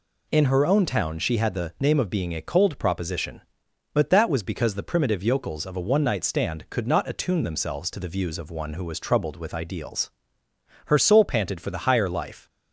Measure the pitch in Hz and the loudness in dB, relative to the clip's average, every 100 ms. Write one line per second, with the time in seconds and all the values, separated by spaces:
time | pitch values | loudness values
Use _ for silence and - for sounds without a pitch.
0 | _ _ _ 156 139 135 147 208 185 123 | _ _ _ 2 4 4 4 2 2 0
1 | 80 80 - 117 110 90 85 - 139 156 | 0 -2 0 0 0 -2 -6 0 2 2
2 | 101 104 87 82 - 180 202 139 101 87 | 2 -2 -2 -4 0 2 2 2 0 0
3 | 85 90 - 60 _ _ _ _ _ 151 | -2 -4 -6 -10 _ _ _ _ _ 0
4 | 143 190 220 139 101 101 120 98 - 175 | 4 4 4 0 -2 0 0 -2 -2 0
5 | 135 98 101 131 - 78 - 90 90 143 | 2 0 0 0 -2 -6 -6 -4 0 0
6 | 139 101 - 151 101 80 - - 113 165 | 2 0 -2 -2 -2 -4 -6 -4 0 0
7 | 131 - - 180 92 78 85 73 87 - | 0 -6 -2 0 0 -2 -4 -4 -6 -6
8 | 90 95 90 82 78 80 78 78 85 80 | -4 -2 -2 -4 -8 -6 -6 -4 -6 -6
9 | - 120 82 76 82 82 82 90 69 - | 0 0 0 -6 -6 -6 -6 -6 -6 -8
10 | - _ _ _ _ _ _ - - 147 | -8 _ _ _ _ _ _ -20 0 2
11 | - 214 208 117 95 92 - 87 - 127 | 6 6 6 0 -2 -4 -6 -4 0 2
12 | 95 87 73 - _ _ _ | 2 -2 -6 -12 _ _ _